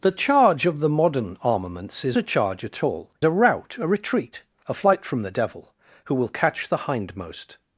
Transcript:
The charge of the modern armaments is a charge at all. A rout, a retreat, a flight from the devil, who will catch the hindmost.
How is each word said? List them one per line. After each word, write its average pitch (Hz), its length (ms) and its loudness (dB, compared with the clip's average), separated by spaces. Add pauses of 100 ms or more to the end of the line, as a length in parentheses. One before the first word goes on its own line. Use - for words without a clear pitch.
The 190 100 2
charge 220 540 4
of 165 140 0
the 151 100 2
modern 147 540 0
armaments 92 600 -2
is 131 140 0
a 240 80 2
charge 104 440 -2
at - 180 -8
all. 85 280 -4 (120)
A 160 60 4
rout, 180 480 2
a 208 80 -4
retreat, - 560 -2 (240)
a - 80 -6
flight - 320 2
from 123 160 -2
the 95 80 -4
devil, 98 460 -4 (300)
who 143 100 0
will 123 120 0
catch - 420 -2
the - 180 -2
hindmost. 92 720 -8 (200)